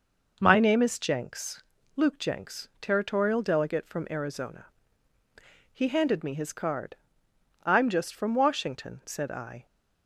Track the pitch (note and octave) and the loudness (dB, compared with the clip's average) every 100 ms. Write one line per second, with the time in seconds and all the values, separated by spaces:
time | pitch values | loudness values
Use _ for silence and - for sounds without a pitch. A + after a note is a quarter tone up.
0 | _ _ _ _ F#3 G3 A3 A3+ A#3+ - | _ _ _ _ 6 8 6 4 2 0
1 | - C3 - - - - _ _ _ - | -2 -2 -4 -12 -12 -14 _ _ _ 0
2 | D4+ - - - G2 - - _ - G3+ | 0 0 -4 -4 -8 -14 -16 _ 0 0
3 | G3+ G3+ G3+ A#3 G3+ D#3 D3+ D#3+ - E3+ | 0 0 2 0 2 2 2 -2 -4 -8
4 | D3+ D#3 C#3+ C#3 B2 - - _ _ _ | -6 -6 -6 -6 -10 -12 -20 _ _ _
5 | _ _ _ - - - _ - C4 D4+ | _ _ _ -20 -20 -20 _ -4 0 2
6 | D4+ F#3+ D3+ C#3+ D3+ - E3+ C3+ - - | 2 0 -2 -4 -6 -4 -4 -4 -6 -16
7 | _ _ _ _ _ _ E3 G3 B3+ F3+ | _ _ _ _ _ _ 2 4 4 0
8 | - - G#3+ A#3 C#4 C#4 D#3 C3 B2 A#2+ | -2 -6 -2 2 2 2 -6 -8 -12 -14
9 | - - D3 B2+ A#2 A#2+ _ _ _ _ | -12 -6 -6 -6 -10 -14 _ _ _ _